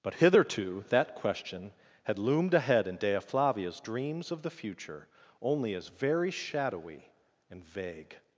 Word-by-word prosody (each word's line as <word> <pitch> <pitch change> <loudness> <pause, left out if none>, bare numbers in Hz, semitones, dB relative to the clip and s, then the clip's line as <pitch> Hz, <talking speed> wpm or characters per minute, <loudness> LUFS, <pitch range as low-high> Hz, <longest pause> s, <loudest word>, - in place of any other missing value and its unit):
But - - -5
hitherto 105 - +5
that - - +3
question 95 +2 -5 0.3
had 105 -2 -3
loomed 155 - +2
ahead 135 - +5
in 90 -1 -6
Dea 100 +1 +1
Flavia's 100 -4 0
dreams 150 +9 -6
of 170 -2 -5
the 165 - -4
future 110 - -11 0.3
only 130 -9 -1
as 85 -1 -9
very 150 - 0
shadowy 140 -6 -5 0.4
and 90 0 -17
vague. 80 -2 -11
110 Hz, 145 wpm, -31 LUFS, 95-150 Hz, 0.4 s, hitherto